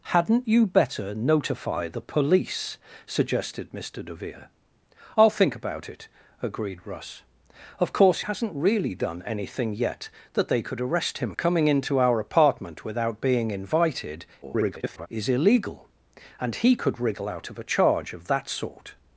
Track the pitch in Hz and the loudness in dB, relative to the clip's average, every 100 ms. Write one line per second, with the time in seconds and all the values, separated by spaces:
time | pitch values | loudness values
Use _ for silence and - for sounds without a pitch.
0 | - 175 170 233 247 226 208 190 135 - | 2 0 2 0 4 4 4 4 2 -2
1 | 98 107 123 156 - 123 113 85 85 117 | -4 -2 2 2 2 -4 -2 -2 -4 -8
2 | - 151 143 180 123 - - - - - | -2 0 4 2 2 -8 -10 -12 -20 -20
3 | - - 127 117 - - 92 101 - - | -6 -2 0 0 -4 -10 -10 -10 -10 -10
4 | 87 82 90 71 - _ _ _ _ _ | -10 -10 -10 -12 -20 _ _ _ _ _
5 | - - 220 - 175 107 107 78 - - | -4 6 6 6 2 2 -6 -6 -10 -14
6 | - _ _ _ 113 104 104 90 104 87 | -18 _ _ _ -6 -4 -6 -6 -10 -12
7 | - - _ _ _ - - - 175 - | -12 -16 _ _ _ -20 -20 -4 -4 6
8 | 190 175 - 202 214 139 170 220 143 90 | 6 6 -6 -4 -4 0 0 2 -2 -2
9 | 101 85 107 107 98 - 113 104 113 - | -4 -4 -6 -6 -6 -4 -4 -2 -4 -4
10 | - - - - - 123 110 117 127 165 | -14 -18 -6 -4 0 0 -2 -6 -2 -2
11 | - - 110 107 170 175 151 143 131 135 | -2 -4 -6 -2 0 4 4 4 2 2
12 | 127 117 107 - 151 - 90 - 113 110 | 4 2 2 4 4 4 -10 -10 -6 -2
13 | 117 107 135 123 113 98 98 160 170 - | -2 -2 0 2 0 -4 -2 2 2 -2
14 | 78 78 - - 67 110 104 87 - - | -10 -10 -14 -16 -4 0 0 -2 -8 -8
15 | 85 113 104 123 175 240 104 - - _ | -8 -4 0 2 4 4 0 -12 -18 _
16 | _ - - - 123 - 240 247 143 104 | _ -20 -20 -6 -6 2 2 4 0 0
17 | 120 101 101 87 - 110 - - 170 95 | -2 -2 -6 -8 -10 -12 -4 2 4 2
18 | - 87 87 135 - - 104 - - - | -2 -12 -4 -4 -2 -8 -8 -10 -20 -20
19 | _ | _